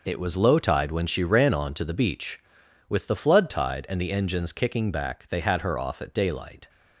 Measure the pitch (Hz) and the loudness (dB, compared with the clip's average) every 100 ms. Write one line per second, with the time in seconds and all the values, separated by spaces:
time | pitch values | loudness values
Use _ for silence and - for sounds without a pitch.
0 | - - 87 92 113 156 - 71 73 82 | -6 -4 -2 2 4 4 4 2 2 -2
1 | 85 - 87 110 139 78 73 69 80 82 | -2 -2 2 4 4 2 -2 -4 -4 0
2 | 113 67 - - _ _ _ _ _ 104 | -2 -2 -10 -14 _ _ _ _ _ -4
3 | - 107 143 190 175 - 65 67 - 92 | -2 -2 4 4 4 -2 -2 -4 -4 -4
4 | 87 98 95 87 87 - 123 120 110 80 | 0 0 0 -2 -4 -2 -2 0 -2 -2
5 | 69 - - 87 101 92 95 67 65 - | -4 -8 -6 -2 0 0 0 -2 -4 -8
6 | - - 98 65 52 - - _ _ _ | -6 -2 0 -2 -10 -18 -20 _ _ _